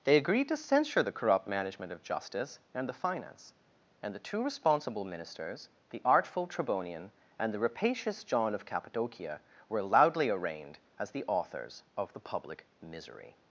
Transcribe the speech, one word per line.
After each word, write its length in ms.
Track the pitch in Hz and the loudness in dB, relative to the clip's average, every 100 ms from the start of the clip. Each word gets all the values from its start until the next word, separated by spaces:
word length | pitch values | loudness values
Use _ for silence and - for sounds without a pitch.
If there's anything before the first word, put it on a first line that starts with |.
They 140 | - 147 | 6 4
agreed 300 | 139 226 277 | 6 2 2
to 100 | 302 | -2
censure 460 | - 233 - - | 2 2 4 2
the 80 | 104 | 0
corrupt 360 | - 113 95 - | 0 4 4 4
management 440 | 98 95 95 90 | -2 -2 -6 -10
of 100 | 85 | -10
justice 580 | - 80 - 98 135 - _ | -6 -6 -4 -6 -6 -10 _
and 160 | 127 131 | -6 -6
the 40 | |
finance; 600 | 123 180 180 82 - - _ _ _ _ _ | -4 -4 -4 -8 -16 -20 _ _ _ _ _
and 140 | 104 | -8
the 40 | 95 | -8
two 240 | - 208 | -6 -4
responsible 640 | 269 - 160 147 139 104 | -2 0 2 2 0 -4
ministers, 640 | 98 85 82 - 82 139 - _ _ | -6 -6 -10 -8 -8 -8 -14 _ _
the 100 | - | -4
artful 440 | 123 147 - 185 180 | 4 4 4 -6 -4
Tribonian, 640 | - 127 98 87 82 95 _ _ - | -4 -2 -2 -2 -8 -12 _ _ -4
and 160 | 113 | -2
the 60 | 104 | 0
rapacious 640 | 117 - 226 247 214 - | -2 2 0 0 -4 -6
John 320 | - 123 110 | 0 2 2
of 100 | 104 | 0
Cappadocia, 760 | - 90 - 117 117 - 82 76 _ - - | -2 -4 -4 -4 -4 -6 -10 -10 _ -20 -4
were 140 | 110 | -2
loudly 460 | 98 113 156 160 135 | 6 8 8 6 2
arraigned 500 | 95 87 78 71 73 _ - | 2 -2 -4 -12 -18 _ -8
as 140 | 104 | -6
the 120 | - - | -4 0
authors 560 | 92 82 69 58 - _ | 0 0 -6 -8 -14 _
of 180 | - 98 | -6 -6
the 60 | - | -8
public 460 | - 90 71 80 - _ | -6 -6 -6 -14 -14 _
misery. 560 | 82 82 76 53 - _ _ | -12 -12 -14 -16 -20 _ _